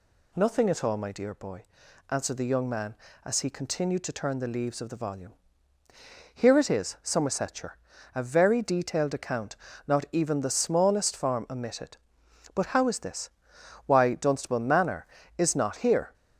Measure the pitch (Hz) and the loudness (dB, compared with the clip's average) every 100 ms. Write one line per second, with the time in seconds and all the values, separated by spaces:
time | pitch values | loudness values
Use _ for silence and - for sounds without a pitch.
0 | _ _ _ - 220 - 220 160 120 107 | _ _ _ 0 0 2 2 2 0 -2
1 | 101 98 101 98 98 92 _ _ - - | -6 -8 -10 -10 -12 -12 _ _ -20 -20
2 | _ 139 - 127 123 131 127 117 104 110 | _ -4 -4 -4 0 0 0 -4 -6 -10
3 | - - - - 139 - 135 - 180 180 | -20 -18 -6 -4 -4 -6 -8 -4 -2 -2
4 | 175 - 143 135 123 120 120 - 113 113 | -4 -6 -6 -4 -4 -4 -6 -6 -10 -8
5 | 113 95 90 - _ _ _ _ _ - | -8 -8 -16 -20 _ _ _ _ _ -20
6 | - - - - 240 277 277 120 90 - | -20 -20 -20 4 6 6 4 0 -2 -10
7 | - 170 143 - 101 - 87 - _ - | -2 0 0 -2 -6 -6 -14 -16 _ -20
8 | - 131 123 160 190 240 214 175 175 165 | -10 -8 2 4 6 4 0 -2 0 -2
9 | 147 139 - 123 101 - - - - 143 | -2 -4 -4 -6 -6 -14 -20 -16 0 0
10 | 139 165 151 147 131 - - 165 190 202 | 2 -2 0 0 0 -2 0 4 4 2
11 | - - 135 123 - 127 120 - - - | -2 -2 -2 -2 -4 -8 -8 -10 -14 -18
12 | _ _ _ _ - - 180 262 262 - | _ _ _ _ -6 -4 0 2 2 -2
13 | - - - _ _ - - - - 135 | -8 -10 -14 _ _ -20 -20 -16 4 6
14 | 127 120 143 135 - 120 120 156 175 87 | 6 2 0 0 0 -2 4 2 2 -4
15 | - - - - 170 147 104 - 247 160 | -10 -20 -16 -2 0 2 -2 0 2 2
16 | - _ _ | 0 _ _